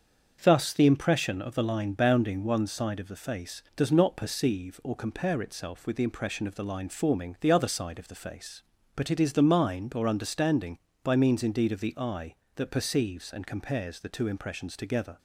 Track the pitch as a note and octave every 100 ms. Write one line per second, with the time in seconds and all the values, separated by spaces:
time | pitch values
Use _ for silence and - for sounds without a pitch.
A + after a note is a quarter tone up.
0 | _ _ _ _ F3+ D#3+ - - C#3+ C#3
1 | - D#3 - F#2+ G#2 B2 A2+ A2 G#2 G2
2 | A#2+ B2 G#2+ F#2+ G#2+ A2+ G#2 - A2+ G2+
3 | F#2+ G2 - G#2 F2 - _ - C3 D#3
4 | F#3 - A#2 - C#3 G2 F2+ - - A#2
5 | A2+ - F#3 D3+ G2 - F2 F2 - A2+
6 | A#2+ - G#2+ - G2+ F#2+ G2+ F#2+ F#2 -
7 | D#3+ G#2+ F2 F2 D3+ E3 A#2+ - F2 E2+
8 | - G2 E2 - - - _ _ _ -
9 | C#3 E3 D#3 D3 D3 E3+ B2 F#2 A2 A#2+
10 | A2+ G#2+ - - D#3 D3 F2+ E2+ _ _
11 | - C3 C3 A#2 A#2+ A2 A2+ G#2 G#2+ -
12 | B2 F#2 E2 _ _ - C3 C3+ - D3
13 | A2 F2 - G#2+ F#2+ G#2 - C3+ F2 -
14 | - - A2+ G2 G#2 E2+ F#2 - G#2 A#2+
15 | G2+ E2+